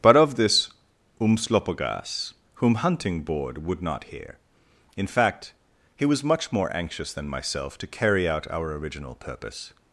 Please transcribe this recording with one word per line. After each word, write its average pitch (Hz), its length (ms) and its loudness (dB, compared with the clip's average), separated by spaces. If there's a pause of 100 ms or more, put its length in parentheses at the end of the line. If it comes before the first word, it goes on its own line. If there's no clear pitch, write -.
But 120 160 10
of 147 180 6
this 113 340 2 (500)
Umslopogaas, 95 1120 0 (200)
whom 117 220 4
hunting 107 460 0
bored, 73 440 -4
would 85 160 -2
not 80 220 -4
hear. - 340 -16 (580)
In 98 100 -2
fact, - 480 0 (420)
he 143 100 0
was 143 180 2
much 156 280 -2
more 101 220 0
anxious 82 380 -6
than 73 160 -8
myself 69 520 -8
to - 80 -12
carry 98 420 2
out 78 220 -2
our 82 240 -4
original 71 400 -10
purpose. - 580 -14 (200)